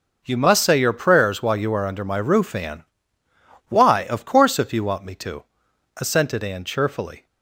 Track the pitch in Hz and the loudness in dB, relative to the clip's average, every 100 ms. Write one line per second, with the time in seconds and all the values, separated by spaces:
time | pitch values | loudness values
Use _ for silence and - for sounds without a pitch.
0 | _ _ - 123 147 208 - 147 123 110 | _ _ -6 0 4 4 4 2 2 0
1 | - 175 107 101 117 107 107 107 98 98 | 2 4 4 0 -2 -2 -2 -2 -4 -6
2 | 98 98 104 214 190 104 80 76 _ _ | -6 -4 0 0 0 -6 -8 -10 _ _
3 | _ _ _ _ _ - _ 160 247 104 | _ _ _ _ _ -20 _ 4 4 4
4 | - 120 - 262 277 - 127 113 104 95 | -2 -6 2 4 4 2 -2 -2 -2 -4
5 | 98 92 - 73 _ _ _ _ _ - | -8 -12 -12 -12 _ _ _ _ _ -10
6 | 131 165 147 113 101 92 90 - 139 - | -2 0 0 -4 -6 -8 -8 -4 -2 -4
7 | 87 80 _ _ | -10 -12 _ _